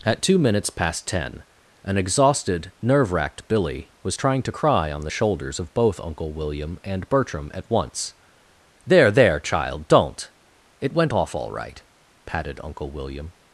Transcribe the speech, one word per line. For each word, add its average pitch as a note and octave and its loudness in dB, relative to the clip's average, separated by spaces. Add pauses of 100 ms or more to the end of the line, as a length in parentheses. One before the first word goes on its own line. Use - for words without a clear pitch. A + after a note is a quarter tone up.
At - 0
two F#3+ 4
minutes G#2+ 2
past - -4
ten, - -6 (400)
an G2 -2
exhausted, F#2+ 2 (100)
nerve B2 2
racked D2+ -4
Billy D#2 -2 (100)
was F#2+ -4
trying C3+ 0
to - -6
cry F#2 2
on D2 -6
the D2+ -6
shoulders D2+ -2
of F2 -8
both A2+ 2
Uncle D#2+ -8
William D2+ -6
and F#2+ -6
Bertram E2+ -2
at F#2+ -10
once. F#2 -2 (720)
"There, D3+ 8
there, G2+ 6
child, D2 -4
don't! G2+ 4 (500)
It C3 -4
went D#3+ 0
off F2 0
all A1+ -6
right," A1 -10 (440)
patted D2 -6
Uncle D2+ -10
William. C#2+ -10 (240)